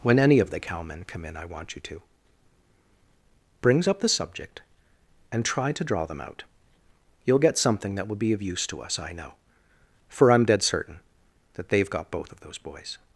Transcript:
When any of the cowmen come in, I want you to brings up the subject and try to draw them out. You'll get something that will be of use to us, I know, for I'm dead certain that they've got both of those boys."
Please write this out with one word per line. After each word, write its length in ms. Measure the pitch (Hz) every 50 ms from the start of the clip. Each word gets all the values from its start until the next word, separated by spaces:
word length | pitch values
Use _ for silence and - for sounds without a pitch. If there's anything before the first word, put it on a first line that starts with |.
When 160 | - 120 120
any 220 | 135 139 143 147 123
of 100 | 95 82
the 100 | 76 90
cowmen 440 | - - 90 87 82 82 78 82 -
come 200 | - - 87 82
in, 120 | 78 80
I 80 | 78 82
want 300 | 87 82 80 80 - -
you 60 | -
to 200 | - - 78 - _ _ _ _ _ _ _ _ _ _ _ _ _ _ _ _ _ _ _ _ _ _ _ _ _ _ _ _ _ _ _ _
brings 260 | - 123 127 160 180
up 140 | 196 196 196
the 80 | - 220
subject 540 | - - 82 - - - - - _ - _ _ _ _ _ _ _ _ _ _ _ _ _ _
and 140 | - 117 117
try 260 | - - 143 127 139
to 120 | - - 175
draw 220 | - 110 87 80
them 140 | - 73 71
out. 240 | 65 - - - - _ _ _ _ _ _ _ _ _ _ _ _ _ _ _ _
You'll 120 | - 127 139
get 200 | 156 160 - -
something 360 | - 131 110 101 - 98 98
that 140 | 98 92 95
will 80 | 107
be 160 | 104 113 110
of 100 | 110 98
use 240 | 101 92 90 - - -
to 120 | - 67
us, 180 | 62 - - -
I 140 | 82 80
know, 220 | 85 85 76 69 - _ _ _ _ _ _ _ _ _ _ _ _ _ _
for 240 | _ - - 143 123
I'm 140 | 120 120 120
dead 180 | 110 107 101
certain 380 | - - - 82 - - 78 85 _ _ _ _ _ _ _ _ _ _ _
that 140 | - 90 -
they've 220 | 110 101 98 -
got 200 | - 85 80 _
both 220 | - 85 73 -
of 100 | - -
those 180 | - - - -
boys." 400 | _ 78 73 73 - - - - _ _ _